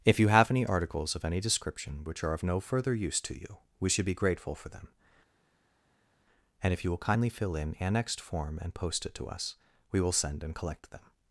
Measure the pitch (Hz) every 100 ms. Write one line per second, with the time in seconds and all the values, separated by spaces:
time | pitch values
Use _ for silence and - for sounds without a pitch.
0 | - 107 107 110 113 127 117 92 85 82
1 | 76 80 82 87 110 - - - - 71
2 | 78 80 80 80 90 90 - 127 131 117
3 | 87 - - - - - _ _ 95 -
4 | 95 90 98 85 - 76 - - - _
5 | _ _ _ _ _ _ _ _ _ _
6 | _ _ _ _ _ _ 95 90 92 85
7 | - 107 120 - 101 78 76 - 92 110
8 | 117 - - 82 76 78 85 - 87 -
9 | - - - - - - _ _ _ 98
10 | 90 - 73 73 78 78 85 73 - -
11 | - _ _